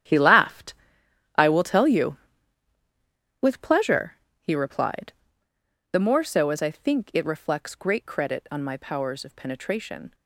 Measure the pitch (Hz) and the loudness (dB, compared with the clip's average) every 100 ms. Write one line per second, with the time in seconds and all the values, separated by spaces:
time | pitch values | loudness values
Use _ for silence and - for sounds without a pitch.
0 | _ 151 147 208 - - - - _ _ | _ 4 8 6 4 -8 -20 -20 _ _
1 | _ _ _ - 151 160 180 190 294 196 | _ _ _ 4 4 4 2 2 4 2
2 | 120 143 _ _ _ _ _ _ _ _ | 0 -6 _ _ _ _ _ _ _ _
3 | _ _ _ _ 262 - - 320 427 - | _ _ _ _ -2 -2 0 2 2 -2
4 | - _ _ _ - 151 139 - 127 - | -2 _ _ _ -4 -2 -2 -2 -4 -4
5 | - _ _ _ _ _ _ _ _ 185 | -14 _ _ _ _ _ _ _ _ -2
6 | 202 285 320 180 147 151 151 - - 285 | 0 0 0 0 0 -2 -6 -4 -4 -2
7 | - 165 156 156 - 151 - - 185 214 | -2 -4 -4 -6 -4 -6 -6 -8 -4 -4
8 | - - 139 135 - 147 139 135 - 143 | -4 -6 -4 -6 -8 -8 -8 -10 -8 -6
9 | 135 139 143 - 131 131 - 214 - 69 | -6 -8 -14 -12 -10 -8 -6 -6 -6 -14
10 | - _ | -14 _